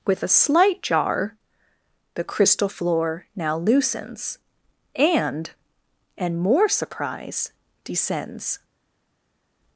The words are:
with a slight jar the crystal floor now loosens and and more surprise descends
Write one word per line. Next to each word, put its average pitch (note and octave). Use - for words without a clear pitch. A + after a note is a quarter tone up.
with F#3+
a F#3
slight F4
jar D#3+
the F3
crystal -
floor E3
now D#3+
loosens -
and E3
and F3
more B3
surprise -
descends -